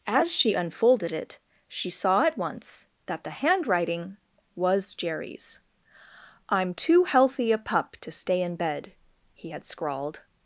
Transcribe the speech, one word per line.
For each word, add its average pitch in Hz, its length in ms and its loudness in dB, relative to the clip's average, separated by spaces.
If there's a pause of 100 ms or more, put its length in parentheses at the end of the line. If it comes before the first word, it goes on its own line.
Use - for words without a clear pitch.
As 302 240 2
she - 220 2
unfolded 175 580 2
it, - 280 -8 (280)
she - 220 -6
saw 190 340 2
at 320 140 0
once - 500 -6 (180)
that - 180 -6
the 156 60 -8
handwriting 185 880 0 (380)
was 185 380 0
Jerry's. - 680 -6 (920)
"I'm 185 240 0
too 349 320 4
healthy 254 460 4
a 220 60 4
pup 208 440 -2
to - 100 -8
stay 180 300 2
in 175 140 -2
bed," 160 380 -4 (400)
he - 180 -12
had 151 120 -10
scrawled. 147 600 -6 (220)